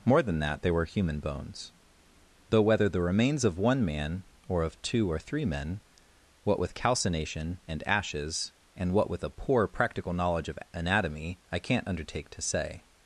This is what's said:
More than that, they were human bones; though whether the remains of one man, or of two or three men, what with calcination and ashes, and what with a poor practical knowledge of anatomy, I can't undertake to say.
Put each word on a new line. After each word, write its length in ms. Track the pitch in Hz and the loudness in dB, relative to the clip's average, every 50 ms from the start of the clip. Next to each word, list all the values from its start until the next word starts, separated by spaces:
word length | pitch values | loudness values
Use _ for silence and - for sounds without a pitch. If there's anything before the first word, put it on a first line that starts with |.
| - | 6
More 200 | 113 131 165 151 | 6 6 6 4
than 160 | 107 85 78 | 2 0 0
that, 220 | 76 73 73 - | 0 0 -2 0
they 100 | - 90 | 0 2
were 140 | 85 82 82 | 2 2 0
human 340 | - - 107 95 82 76 76 | 0 0 0 0 0 -2 -2
bones; 540 | 73 78 71 67 - - - - - - _ _ _ _ _ _ _ _ _ - - _ _ _ _ - | -4 -4 -6 -6 -8 -10 -12 -14 -14 -16 _ _ _ _ _ _ _ _ _ -20 -20 _ _ _ _ 2
though 120 | - 110 | 4 4
whether 280 | 104 107 110 101 107 101 | 6 6 6 6 4 2
the 120 | 82 92 | 4 2
remains 420 | 87 87 92 104 117 135 151 147 120 | 2 4 4 4 4 4 2 2 2
of 140 | 104 80 | 2 2
one 280 | 90 98 120 131 139 113 | 2 2 2 4 4 2
man, 380 | 82 76 76 73 76 85 95 - - - _ _ | 0 0 -2 -2 -4 -4 -6 -8 -14 -20 _ _
or 160 | - 92 85 80 | -2 0 0 0
of 180 | 80 - - | 0 -4 -8
two 300 | - - - 117 107 90 | -8 -2 0 0 2 2
or 80 | 80 80 | 0 -2
three 260 | - - 143 151 156 | -4 -4 -6 -2 -2
men, 340 | 98 73 69 69 80 92 104 _ _ _ - _ _ _ _ _ _ _ _ _ | -2 -2 -2 -4 -6 -6 -8 _ _ _ -20 _ _ _ _ _ _ _ _ _
what 160 | 107 98 - | 0 0 2
with 140 | 90 - - | 0 -4 -4
calcination 840 | - - 117 127 - - 101 85 80 78 - - 80 78 80 90 90 _ | 0 0 2 2 2 0 0 0 0 -2 -4 -6 -6 -6 -6 -8 -8 _
and 200 | - 80 76 - | -8 -8 -6 -2
ashes, 640 | - 98 104 - - - 76 73 78 80 - - - _ _ _ _ _ | 0 0 0 0 -4 -6 -6 -6 -4 -6 -6 -8 -8 _ _ _ _ _
and 180 | - 92 90 90 | -4 -2 2 2
what 160 | 104 - - | 2 2 2
with 140 | 87 85 - | -4 -6 -6
a 60 | 76 | -8
poor 380 | - - - - 135 120 101 | -8 -8 -2 2 2 2 2
practical 460 | 87 - - 120 113 - - - 92 87 | 2 0 -2 -2 -2 -2 -6 -6 -4 -2
knowledge 360 | 87 87 90 85 85 78 - | 0 0 2 0 0 -2 -4
of 80 | 80 - - _ - | -10 -10 -14 _ -8
anatomy, 680 | 85 85 90 98 107 98 80 76 76 78 85 90 _ _ _ | -4 0 2 2 2 2 0 -4 -6 -8 -8 -8 _ _ _
I 80 | - 87 | -8 -6
can't 280 | - - 127 113 - | -2 -2 -2 -2 -2
undertake 420 | 101 92 80 78 - - 80 73 - | -4 -6 -6 -6 -8 -10 -10 -10 -10
to 100 | - - | -12 -8
say. 420 | - - - 87 76 76 80 85 _ _ _ _ _ | -6 -4 -2 -2 -4 -4 -8 -14 _ _ _ _ _